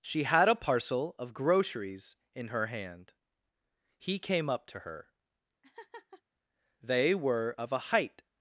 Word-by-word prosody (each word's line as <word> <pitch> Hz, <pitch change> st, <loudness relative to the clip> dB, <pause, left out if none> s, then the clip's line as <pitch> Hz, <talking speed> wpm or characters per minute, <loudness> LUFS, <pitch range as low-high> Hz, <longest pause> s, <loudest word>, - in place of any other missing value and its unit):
She 155 Hz, -1 st, -2 dB
had 165 Hz, +7 st, +6 dB
a 230 Hz, -, +7 dB
parcel 130 Hz, -, -1 dB
of 125 Hz, -1 st, -10 dB
groceries 135 Hz, -, 0 dB, 0.2 s
in 125 Hz, -2 st, -9 dB
her 110 Hz, -2 st, -2 dB
hand. 95 Hz, -6 st, -11 dB, 0.9 s
He 190 Hz, +2 st, -3 dB
came 180 Hz, -6 st, -1 dB
up 125 Hz, -2 st, -2 dB
to -, -, -12 dB
her. -, -, -13 dB, 1.7 s
They 125 Hz, +8 st, +3 dB
were 120 Hz, -10 st, -1 dB
of 115 Hz, +2 st, -7 dB
a 130 Hz, -1 st, -3 dB
height. -, -, +1 dB
125 Hz, 135 wpm, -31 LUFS, 115-165 Hz, 1.7 s, a